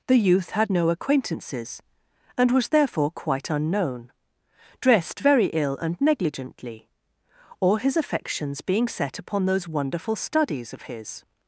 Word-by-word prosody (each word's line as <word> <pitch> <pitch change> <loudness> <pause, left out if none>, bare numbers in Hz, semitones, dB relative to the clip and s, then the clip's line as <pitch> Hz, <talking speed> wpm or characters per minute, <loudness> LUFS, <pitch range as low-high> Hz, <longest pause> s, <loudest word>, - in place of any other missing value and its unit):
The 255 - +6
youth 185 -5 +3
had 220 -1 +1
no 175 -4 +2
acquaintances, 170 - -2 0.6
and 250 0 +4
was 255 -2 +3
therefore 255 - +2
quite 135 -4 -3
unknown; 150 - -2 0.7
dressed 225 -10 +3
very 280 -4 +5
ill 145 -4 -1
and 165 +1 -4
negligently; 140 - -2 0.7
all 190 +3 +4
his 270 +7 0
affections 145 - -3
being 215 +6 +1
set 140 - -4
upon 200 -2 -2
those 190 -1 0
wonderful 165 +7 -3
studies 220 - -1
of - - -12
his. 110 -2 -10
180 Hz, 135 wpm, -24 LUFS, 145-240 Hz, 0.7 s, The